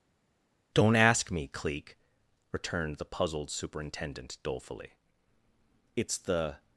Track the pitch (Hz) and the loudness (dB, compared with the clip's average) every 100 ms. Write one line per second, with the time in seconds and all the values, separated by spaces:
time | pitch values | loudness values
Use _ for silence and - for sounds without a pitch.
0 | _ _ _ _ _ _ _ - 107 113 | _ _ _ _ _ _ _ 4 6 8
1 | 113 117 - 85 69 - 82 73 - - | 6 6 0 -4 -4 -4 -4 -4 -10 -20
2 | _ _ _ _ _ - - 90 78 76 | _ _ _ _ _ -6 -4 -2 -2 -4
3 | - - 90 78 73 - 90 78 76 - | -10 -2 -2 -2 -6 -8 -8 -6 -8 -6
4 | 78 71 67 - 76 65 - 62 - _ | -8 -8 -12 -8 -6 -6 -8 -14 -14 _
5 | _ _ _ _ _ _ _ _ _ - | _ _ _ _ _ _ _ _ _ -6
6 | 107 - - 85 78 71 _ | -4 -4 0 0 0 -6 _